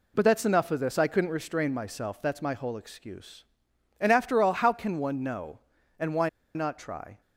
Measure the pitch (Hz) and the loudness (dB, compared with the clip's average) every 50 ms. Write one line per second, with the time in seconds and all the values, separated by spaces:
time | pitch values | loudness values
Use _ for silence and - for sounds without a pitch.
0 | _ _ _ 214 196 220 226 220 - 214 190 175 165 - 160 131 135 160 - - | _ _ _ 4 6 6 4 6 2 4 4 4 4 2 -2 0 0 0 2 2
1 | 156 151 - 202 175 175 160 156 - - - 160 156 143 131 123 110 101 - - | 0 2 2 0 0 0 -4 -6 -6 -4 -2 -2 0 0 -2 -4 -6 -8 -8 -6
2 | 120 104 101 - - 147 139 - 160 143 135 - 135 120 117 110 - - - - | -6 -6 -6 -2 -4 -4 -4 -2 -4 -6 -4 -4 -6 -6 -6 -6 -12 -14 -20 -16
3 | _ 113 92 92 92 - - - _ _ _ _ _ _ _ _ _ _ _ _ | _ -14 -14 -14 -14 -18 -20 -20 _ _ _ _ _ _ _ _ _ _ _ _
4 | 190 208 226 254 240 - 254 226 208 190 180 - 233 233 233 - - 214 180 151 | 2 4 4 4 2 2 2 4 4 4 2 4 4 2 2 2 -4 -4 -2 -2
5 | 139 139 139 135 131 131 120 101 85 78 - - _ _ _ _ _ _ _ _ | -2 -2 -2 -2 -4 -4 -4 -6 -8 -10 -12 -16 _ _ _ _ _ _ _ _
6 | 160 160 156 160 165 160 _ _ _ _ _ 160 156 151 - - - - 95 78 | -4 -2 0 0 0 -2 _ _ _ _ _ -4 -4 -4 -4 -6 -10 -10 -10 -10
7 | - - 101 _ _ _ _ | -10 -14 -18 _ _ _ _